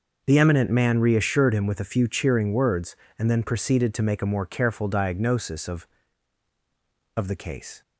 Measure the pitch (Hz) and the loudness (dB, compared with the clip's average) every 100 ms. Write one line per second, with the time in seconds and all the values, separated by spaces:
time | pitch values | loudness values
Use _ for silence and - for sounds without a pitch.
0 | _ _ - 143 156 143 123 120 120 117 | _ _ 2 4 6 4 2 2 2 2
1 | 117 113 - 147 131 107 101 101 98 123 | 4 2 2 2 2 2 -2 -4 -4 -2
2 | 117 - 139 120 104 107 131 90 85 - | -2 0 0 2 0 0 0 -2 -4 -16
3 | - - 113 117 113 117 - 127 120 110 | -20 -4 0 0 -2 -6 0 0 0 0
4 | 110 101 104 101 92 - 120 - 104 104 | -2 -2 -2 -2 -4 -2 -2 -2 -4 0
5 | 95 90 117 123 - 80 - 87 - _ | -2 -2 0 -2 -4 -10 -8 -10 -10 _
6 | _ _ _ _ _ _ _ _ _ _ | _ _ _ _ _ _ _ _ _ _
7 | _ - 95 98 85 64 - - _ | _ -6 -4 -6 -6 -10 -12 -20 _